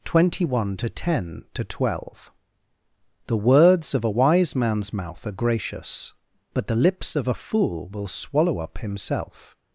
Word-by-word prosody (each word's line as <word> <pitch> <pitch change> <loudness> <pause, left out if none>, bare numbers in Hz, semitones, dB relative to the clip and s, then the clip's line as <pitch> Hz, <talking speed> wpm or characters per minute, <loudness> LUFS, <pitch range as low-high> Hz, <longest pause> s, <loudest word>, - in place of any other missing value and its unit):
Twenty 170 -3 +2
one 100 -5 -1
to 115 +3 -3
ten 100 - -3
to - - -3
twelve - - -5 1.0
The 115 - 0
words 155 - +6
of - - 0
a 115 - +1
wise 140 - +4
man's 110 -4 -1
mouth 90 0 -8
are 105 - -4
gracious; 115 +2 -2 0.4
but - - -3
the 115 - 0
lips 180 +7 +2
of 145 - -1
a 125 - +1
fool 90 - -2
will 100 +1 -7
swallow 150 - +1
up 80 - -9
himself. 100 -4 -4
120 Hz, 155 wpm, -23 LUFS, 100-155 Hz, 1.0 s, words